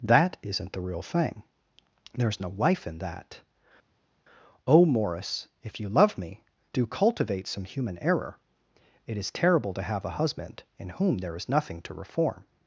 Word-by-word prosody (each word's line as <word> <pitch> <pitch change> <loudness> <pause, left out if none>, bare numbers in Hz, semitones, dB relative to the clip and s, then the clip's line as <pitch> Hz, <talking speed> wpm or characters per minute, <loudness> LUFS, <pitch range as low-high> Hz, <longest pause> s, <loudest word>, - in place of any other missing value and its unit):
That 125 +11 +6
isn't 100 -2 -4
the 95 - -5
real 90 -1 -5
thing, 160 - -1 0.7
there's 110 -5 0
no 90 - -4
life 140 - +1
in 80 -1 -8
that. - - -9 1.3
Oh, 160 +6 +10
Morris, 105 - -1
if 110 - -10
you 105 - -5
love 200 - +6
me, 85 -3 -9 0.3
do 125 -2 +1
cultivate 115 - +1
some 95 - -5
human 105 -5 -5
error. - - 0 0.7
It 115 - -5
is 100 - -3
terrible 165 - +3
to - - -5
have - - -3
a - - -3
husband - - -3 0.2
in 90 - -10
whom 185 - +1
there 85 -3 -6
is 90 - -8
nothing 145 - 0
to - - -11
reform." - - -2
110 Hz, 165 wpm, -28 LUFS, 95-150 Hz, 1.3 s, Oh